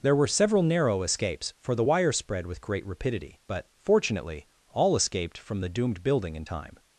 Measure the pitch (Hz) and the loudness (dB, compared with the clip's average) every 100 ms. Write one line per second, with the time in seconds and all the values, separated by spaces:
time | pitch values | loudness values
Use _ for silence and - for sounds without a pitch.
0 | 139 143 143 - 208 208 165 170 139 98 | 4 4 4 4 4 4 4 4 2 2
1 | 90 - 101 78 - _ - 120 117 170 | 0 -2 -2 -4 -10 _ -4 0 2 4
2 | 175 - - 98 87 87 - 98 98 92 | 2 0 -4 -6 -4 -10 -4 -4 -4 -6
3 | 135 113 71 - - 92 - _ - 214 | -4 -4 -8 -18 -8 -8 -8 _ 2 2
4 | - 101 82 76 - _ _ 120 185 127 | 2 -4 -4 -10 -14 _ _ 0 2 2
5 | - 98 85 - - 101 92 95 123 90 | 0 -2 -4 -8 -8 -6 -4 -2 -2 -2
6 | 127 139 90 78 80 82 - - _ | -2 -2 -2 -8 -8 -8 -10 -20 _